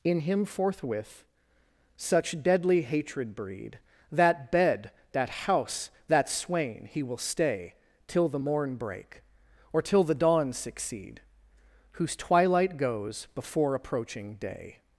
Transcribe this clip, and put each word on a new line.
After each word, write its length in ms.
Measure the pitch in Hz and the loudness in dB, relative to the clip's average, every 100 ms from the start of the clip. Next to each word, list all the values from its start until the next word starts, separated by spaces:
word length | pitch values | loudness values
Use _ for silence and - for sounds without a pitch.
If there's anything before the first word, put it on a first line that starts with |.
In 180 | 170 175 | 2 2
him, 240 | 151 196 | 2 0
forthwith, 760 | 202 - 190 190 131 107 107 - _ _ _ _ _ _ _ | 0 0 -2 -2 -4 -4 -6 -20 _ _ _ _ _ _ _
such 460 | - - 170 - 165 | -12 2 2 2 -2
deadly 400 | 156 185 180 180 | 2 4 4 2
hatred 540 | 127 151 147 139 117 | 2 -4 -4 -6 -8
breed 440 | 101 98 95 113 - _ _ _ | -8 -10 -10 -14 -16 _ _ _
That 400 | 151 170 165 127 | 4 4 4 0
bed, 400 | 175 180 104 104 _ _ | 2 4 2 -6 _ _
that 180 | 139 123 | -4 -2
house, 600 | - - 180 117 - - _ - | -4 0 0 0 -8 -10 _ 2
that 220 | 151 - | 2 4
swain, 580 | - - 175 135 104 - | -4 -2 -2 -2 -6 -8
he 120 | 151 | -6
will 140 | 131 120 | -6 -6
stay 580 | - - 160 101 87 _ _ _ - | -6 0 0 0 -8 _ _ _ -2
Till 200 | 175 170 | 2 2
the 120 | 139 | 0
morn 380 | 139 147 139 127 | 0 -2 -2 -6
break, 460 | 113 92 - - _ _ _ _ _ | -8 -8 -14 -20 _ _ _ _ _
or 100 | 160 | -2
till 220 | - 202 | 4 2
the 100 | 160 | 4
dawn 380 | 147 165 165 139 | 4 4 4 2
succeed, 680 | 123 120 - - 110 90 57 _ _ _ _ _ _ _ | -4 -10 -10 -10 -10 -12 -18 _ _ _ _ _ _ _
Whose 240 | - 165 - | -6 -4 -4
twilight 600 | - 175 185 180 190 156 | 4 6 6 4 2 0
goes 500 | 135 110 104 110 - | -2 -2 -6 -10 -10
before 400 | - - 160 147 | -12 -4 0 2
approaching 600 | 135 - 127 117 117 104 104 | 0 -2 -4 -4 -10 -12 -8
day. 440 | 101 92 85 - _ | -8 -8 -14 -18 _